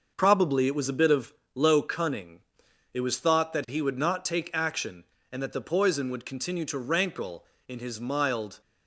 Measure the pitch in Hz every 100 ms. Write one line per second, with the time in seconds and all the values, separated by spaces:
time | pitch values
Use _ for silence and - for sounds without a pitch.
0 | _ - 190 202 170 135 131 143 131 131
1 | 160 143 113 _ _ 127 156 151 - -
2 | 165 120 87 85 _ _ _ _ _ 127
3 | 123 - 165 160 156 151 127 147 139 127
4 | 156 185 - 170 - 160 160 - 107 90
5 | _ _ _ 131 135 135 - 180 202 143
6 | 127 127 - 131 175 180 156 139 123 165
7 | 190 - 98 85 _ _ - 123 123 107
8 | 123 143 139 120 107 - _ _